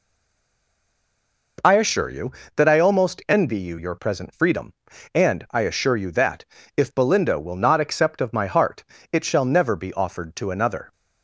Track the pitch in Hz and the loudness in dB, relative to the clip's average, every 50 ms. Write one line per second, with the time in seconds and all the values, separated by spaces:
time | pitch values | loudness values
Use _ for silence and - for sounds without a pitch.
0 | _ _ _ _ _ _ _ _ _ _ _ _ _ _ _ _ _ _ _ _ | _ _ _ _ _ _ _ _ _ _ _ _ _ _ _ _ _ _ _ _
1 | _ _ _ _ _ _ _ _ _ _ _ - - 175 196 214 220 - - - | _ _ _ _ _ _ _ _ _ _ _ 2 4 4 6 6 2 0 -2 -2
2 | 73 - 123 - 92 127 - - - - _ - 151 156 151 156 170 196 202 190 | -4 -4 -6 -8 -8 -8 -10 -12 -20 -8 _ 2 4 4 6 6 4 4 4 4
3 | 185 175 - - - - 180 214 180 123 113 101 92 87 85 82 85 90 87 - | 2 0 -2 -8 -2 0 2 2 2 0 -2 -4 -4 -6 -8 -8 -8 -8 -8 -4
4 | - 113 98 90 92 - _ _ 160 180 143 87 - - _ _ _ _ - - | -4 -4 -4 -4 -8 -14 _ _ 0 0 0 -2 -6 -12 _ _ _ _ -20 -20
5 | - - _ 156 185 147 95 82 - _ - 120 110 85 - - - 135 123 110 | -20 -4 _ 2 2 2 0 -2 -8 _ -4 -2 -2 -2 -2 -2 0 0 0 0
6 | 98 90 78 120 131 95 76 - - _ _ - - _ _ - 135 - _ - | -2 -2 0 0 0 0 -2 -8 -20 _ _ -20 -20 _ _ -2 -2 0 _ 0
7 | 127 131 175 208 - 117 87 73 78 87 90 92 101 131 156 156 151 - - - | 2 2 2 2 2 0 -2 -2 -4 -8 -6 0 2 2 2 2 0 -4 -2 -2
8 | 160 156 - - 139 113 - 113 101 92 95 165 135 - - - _ _ - - | -2 -2 0 -6 -6 -4 -2 -4 -4 0 0 0 0 0 -4 -12 _ _ -20 -20
9 | - _ - 160 - - - 151 131 127 143 180 160 123 104 82 92 95 - 95 | -10 _ -4 -4 -2 0 0 0 0 2 2 2 2 2 -2 -4 -4 -8 -4 -4
10 | 95 87 - - 85 80 - - 107 98 92 95 113 120 98 76 - - _ _ | -4 -4 -4 -10 -10 -10 -10 -8 -6 -6 -2 -2 -2 -2 -2 -6 -12 -14 _ _
11 | _ _ _ _ | _ _ _ _